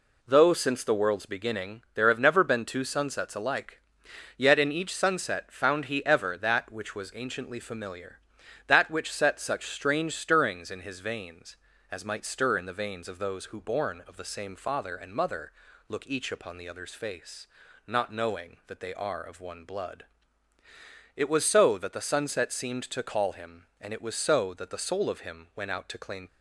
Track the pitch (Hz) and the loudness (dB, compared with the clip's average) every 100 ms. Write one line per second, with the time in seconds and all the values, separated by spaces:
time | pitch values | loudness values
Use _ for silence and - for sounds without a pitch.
0 | _ _ - 139 170 165 131 123 - 107 | _ _ 6 10 10 8 2 0 0 4
1 | 107 101 - 98 117 107 92 110 _ - | 4 2 -4 -6 -4 -4 -6 -12 _ 4
2 | 110 113 139 180 147 120 110 127 131 147 | 6 8 8 8 6 2 2 -4 -2 -2
3 | 143 120 92 104 113 127 - - _ _ | -2 -4 -6 -4 -4 -4 -8 -20 _ _
4 | - - - - 131 147 147 156 185 - | -20 -20 -18 2 6 6 4 0 -6 0
5 | 190 185 - 95 - - 131 147 135 139 | 0 0 -4 -4 -6 0 0 0 -2 -2
6 | - 151 95 87 107 117 - 110 104 104 | 4 4 2 -2 0 0 -2 -12 -10 -10
7 | 95 110 127 - 123 120 - 113 101 87 | -10 -10 -8 -8 -8 -10 -10 -8 -8 -8
8 | 85 - _ _ - - - 143 - 156 | -14 -20 _ _ -20 -20 6 6 6 -2
9 | - - 147 - - 104 - - 143 151 | -4 2 2 2 -4 -4 -6 -4 0 0
10 | 160 - - 160 127 90 85 95 98 92 | -2 -6 2 4 4 -2 -10 -12 -12 -8
11 | 98 113 90 82 - - _ _ _ 92 | -6 -6 -10 -16 -20 -20 _ _ _ -10
12 | 101 107 - - 131 101 90 90 104 92 | -6 -6 -6 0 2 2 -2 -6 -6 -6
13 | 87 90 98 95 - - - 131 135 87 | -12 -6 -4 -4 -10 -12 -4 -2 -2 -6
14 | - 92 90 - 101 92 - 139 95 90 | -16 -14 -10 -8 -10 -6 -4 -4 -4 -10
15 | 92 113 175 87 - _ - - _ 104 | -8 -4 -4 -4 -10 _ -20 -20 _ -10
16 | - 135 - 101 92 87 87 87 90 - | -6 -6 -6 -8 -10 -12 -12 -12 -14 -8
17 | 113 87 - - - _ - - - 120 | -8 -8 -14 -18 -20 _ -20 -20 -2 -2
18 | 117 110 113 92 87 87 - 95 90 - | 0 -2 -2 -2 -8 -18 -16 -12 -10 -6
19 | 101 85 87 92 90 85 82 98 87 80 | -6 -6 -10 -12 -12 -12 -10 -8 -8 -12
20 | - _ _ _ _ _ - - - - | -20 _ _ _ _ _ -20 -20 -20 -20
21 | - - 143 156 - 214 175 98 95 110 | -18 -4 0 2 6 8 8 4 -4 -6
22 | - 147 147 - 120 - 127 127 - - | 0 0 0 0 -2 -2 -4 -6 -6 -8
23 | - 107 98 85 85 85 _ _ 101 110 | -4 0 -2 -4 -16 -18 _ _ -10 -8
24 | 113 - - 143 95 90 92 101 - 185 | -6 -2 4 4 2 -6 -8 -6 -2 0
25 | 156 92 90 82 85 - 98 92 - 95 | 0 -2 -8 -12 -16 -10 -6 -6 -8 -14
26 | - 98 90 _ | -10 -10 -12 _